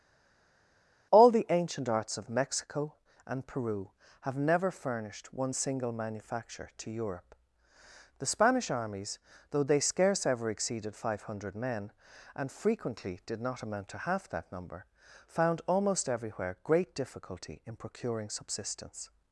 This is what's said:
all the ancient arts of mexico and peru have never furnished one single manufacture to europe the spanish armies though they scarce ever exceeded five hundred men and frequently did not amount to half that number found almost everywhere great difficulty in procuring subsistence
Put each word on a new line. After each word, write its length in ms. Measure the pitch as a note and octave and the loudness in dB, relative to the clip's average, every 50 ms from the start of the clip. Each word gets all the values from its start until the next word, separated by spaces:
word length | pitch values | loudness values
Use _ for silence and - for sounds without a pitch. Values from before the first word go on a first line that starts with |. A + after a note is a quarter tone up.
| _ _ _ _ _ _ _ _ _ _ _ _ _ _ _ _ _ _ _ _ _ _ | _ _ _ _ _ _ _ _ _ _ _ _ _ _ _ _ _ _ _ _ _ _
all 200 | - G#3 A#3 B3 | 12 12 12 12
the 200 | A3 A3+ - - | 10 6 4 4
ancient 380 | F3 F3 F3 E3 - - C3 A#2+ | 2 2 2 0 -2 -4 0 2
arts 280 | A2+ A2 G#2+ - - | 2 0 0 -2 -8
of 120 | A2+ G2 - | -8 -6 -2
mexico 640 | A2+ B2 C3+ - - - - - - D3 D3 D3+ - _ _ _ _ _ _ | 0 0 0 0 -2 -6 -6 -4 -4 -4 -4 -4 -6 _ _ _ _ _ _
and 220 | - B2 C3+ C3 | -6 -6 -6 -6
peru 420 | - - C#3 A#2+ A2+ G#2+ G2+ F#2+ - _ _ - - - _ | -6 -6 -4 -2 -2 -2 -2 -6 -10 _ _ -20 -20 -20 _
have 160 | - C#3 B2+ | -6 -4 -2
never 320 | C#3 C#3+ D3+ E3 F3 F#3 F#3 | 0 2 2 4 2 2 -2
furnished 640 | - - - C#3 A#2+ A2+ G#2+ G#2 - - - - - | -4 -4 -4 -4 -4 -4 -6 -8 -12 -14 -18 -14 -6
one 200 | - C3 C3 | -4 -4 -4
single 420 | C3 - - C#3+ C3+ C3 B2 A#2+ A#2 | -2 -2 -2 -2 -2 -2 -2 -4 -4
manufacture 760 | A2 A2 A2 A2 G#2+ - - B2 A#2 A2 - - - D#2+ - _ | -4 -6 -6 -6 -8 -8 -6 -8 -8 -8 -10 -14 -14 -14 -16 _
to 140 | - - A2+ | -14 -10 -8
europe 440 | A2 A2+ A2+ G#2 F2+ F2 _ _ - _ _ _ _ _ _ _ _ - - - - - - _ _ | -6 -4 -4 -4 -6 -8 _ _ -20 _ _ _ _ _ _ _ _ -20 -20 -20 -20 -20 -20 _ _
the 80 | _ C3+ | _ -4
spanish 440 | - - - G#3+ A#3+ B3+ B3+ - - | -4 2 4 4 4 4 2 0 -2
armies 480 | D3 B2 A2+ G#2+ G2+ F#2+ G2+ - - - _ - - - - _ | -4 -4 -2 -6 -6 -8 -8 -10 -12 -14 _ -20 -20 -20 -12 _
though 120 | - C#3+ C#3+ | 0 0 4
they 160 | C3+ D3 C#3+ | 4 4 4
scarce 460 | - - - - F#3 G3 G3 - - | 4 2 2 4 4 4 4 2 2
ever 240 | D3+ C3 A#2 A#2 A2 | 0 0 2 0 -4
exceeded 480 | G#2 - - - B2 A2+ G2+ G#2+ G2+ | -2 -2 -4 -4 -4 -4 -6 -8 -10
five 240 | - - A#2 G#2+ G2+ | -4 -4 -4 -4 -4
hundred 340 | - - G#2+ G2+ G2+ G2 F#2 | -6 -8 -8 -6 -6 -8 -6
men 360 | G#2 A#2+ C3 A#2+ G#2 G2+ G#2 _ _ _ - - - - - - | -4 -4 -4 -4 -4 -6 -10 _ _ _ -20 -20 -20 -20 -14 -8
and 160 | - C#3 C3 | -6 -6 -6
frequently 720 | - - - G3+ A#3 - - D3+ A2+ - - G2+ F2+ F#2 _ | -6 -2 0 0 0 0 -4 -8 -8 -4 -6 -6 -6 -6 _
did 140 | - A#2 G#2+ | -8 -6 -4
not 220 | A#2 B2+ B2+ - | -4 -6 -4 -6
amount 260 | A#2 A2 G#2 G2+ F#2+ - | -6 -6 -6 -6 -8 -10
to 80 | - | -12
half 300 | G2+ - E3+ F#3 F#3+ - - | -8 -2 -2 -2 -2 -4 -6
that 220 | - E2+ - _ | -6 -6 -6 _
number 340 | G2+ F2+ F2+ - - F2+ - _ _ _ _ - - - - | -10 -10 -10 -10 -12 -14 -14 _ _ _ _ -20 -20 -20 -20
found 360 | _ - - E3 E3+ E3+ D#3+ - | _ 0 2 2 2 2 0 0
almost 440 | - F3+ G3 G3+ G3+ F#3+ - - C#3 | 0 2 2 2 2 0 0 0 -2
everywhere 480 | B2 A2+ A#2+ A2 - - F#2+ F2+ F#2 _ | -2 -2 -4 -8 -6 -4 -4 -4 -4 _
great 320 | _ - D#3 E3+ F#3 - _ | _ 2 4 4 4 0 _
difficulty 680 | - B2+ - - F#2+ - - F#2 F2 - - D#2 - _ | -6 -6 -6 -8 -14 -10 -10 -12 -10 -10 -14 -14 -14 _
in 120 | A2+ A2+ | -14 -12
procuring 500 | - - A2 - - - A#2+ A2+ A2 G#2+ | -12 -12 -14 -12 -6 -4 -2 -2 -2 -4
subsistence 840 | G#2 - - - - - - G2 - - - - D2+ - - - - _ _ _ _ | -6 -8 -10 -8 -8 -8 -8 -6 -8 -8 -10 -12 -14 -14 -16 -16 -16 _ _ _ _